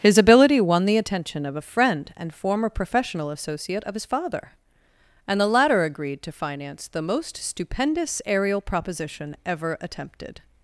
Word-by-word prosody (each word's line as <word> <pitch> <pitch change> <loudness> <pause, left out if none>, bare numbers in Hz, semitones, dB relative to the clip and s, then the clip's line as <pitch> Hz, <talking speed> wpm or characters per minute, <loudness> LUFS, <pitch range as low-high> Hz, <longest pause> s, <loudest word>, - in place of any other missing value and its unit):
His 210 0 +7
ability 245 +6 +9
won 175 -3 +3
the 210 +2 +4
attention 180 -8 -4
of 140 0 -7
a 150 - -6
friend 230 - +1
and 165 -2 -10
former 205 +6 -1
professional 195 - -3
associate 155 +7 -6
of 205 0 -9
his 220 - -6
father, 295 +8 -5 0.7
and 200 0 0
the 205 - +4
latter 245 - +5
agreed 145 -2 -6
to 165 - -10
finance 145 -2 -9
the 165 - -6
most 245 - -4
stupendous 280 - -3
aerial 200 0 0
proposition 160 -5 -7
ever 165 -2 -4
attempted. - - -13
190 Hz, 160 wpm, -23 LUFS, 155-220 Hz, 0.7 s, ability